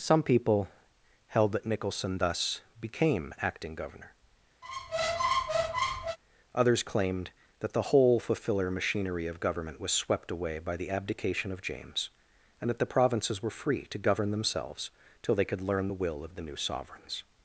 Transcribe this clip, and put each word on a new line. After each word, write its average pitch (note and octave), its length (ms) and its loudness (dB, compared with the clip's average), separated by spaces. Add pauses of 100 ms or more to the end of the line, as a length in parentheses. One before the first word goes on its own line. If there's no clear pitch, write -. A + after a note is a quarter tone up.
Some D#3+ 220 6
people A2 440 4 (600)
held G#2+ 240 4
that G2+ 160 -2
Nicholson G2+ 500 -2
thus - 440 -2 (180)
became A2 580 0
acting E2 380 -4
Governor; - 400 -10 (2500)
others A#2+ 280 4
claimed F#2 480 -2 (280)
that - 160 -6
the - 180 0
whole B2+ 260 8
fulfiller G2 520 0
machinery F#2 560 -2
of E2+ 120 -6
government E2 400 -4
was F#2+ 140 -4
swept - 380 0
away E2 300 -4
by F2 160 -4
the E2+ 120 -6
abdication G2 640 -2
of F#2 100 -6
James - 480 -8 (500)
and A#2+ 120 0
that A#2 80 -2
the - 160 0
provinces A#2+ 480 2
were - 200 -6
free A#2+ 280 0
to G#2 80 -8
govern G#2 320 2
themselves - 580 -4 (320)
till A#2 140 2
they G2 100 4
could F#2+ 160 -2
learn G2 300 0
the F#2+ 120 -4
will D#2+ 220 -2
of E2 140 -12
the F2+ 60 -8
new D2+ 120 -8
sovereigns. - 680 -8 (200)